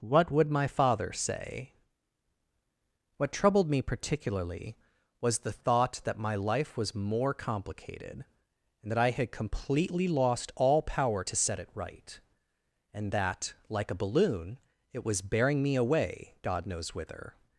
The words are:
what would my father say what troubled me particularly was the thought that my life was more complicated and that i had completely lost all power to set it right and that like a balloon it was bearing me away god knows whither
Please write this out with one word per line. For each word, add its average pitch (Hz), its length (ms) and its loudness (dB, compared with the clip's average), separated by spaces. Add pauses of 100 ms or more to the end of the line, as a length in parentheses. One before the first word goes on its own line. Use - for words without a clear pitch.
what 147 300 4
would 151 180 4
my 143 160 2
father 120 480 2
say - 600 -6 (1400)
what 143 140 -2
troubled 196 380 4
me 139 140 2
particularly 98 920 -4 (460)
was 120 180 2
the 107 140 -4
thought 123 520 2
that 107 120 -4
my 107 160 -2
life 107 420 -2
was 107 200 -4
more 110 400 0
complicated - 920 -8 (560)
and 107 100 -6
that 113 60 2
i 120 140 4
had 120 180 -2
completely 165 800 -2
lost 131 480 0
all 139 260 4
power 113 420 0
to - 120 -6
set 95 240 0
it 87 140 -12
right - 440 -10 (760)
and 104 180 -4
that 95 420 -2 (140)
like 107 240 -2
a - 40 -2
balloon 104 600 0 (360)
it 123 100 -8
was 104 160 0
bearing 120 420 2
me 139 140 0
away 123 680 0
god 87 220 -2
knows 85 300 -6
whither - 380 -10 (240)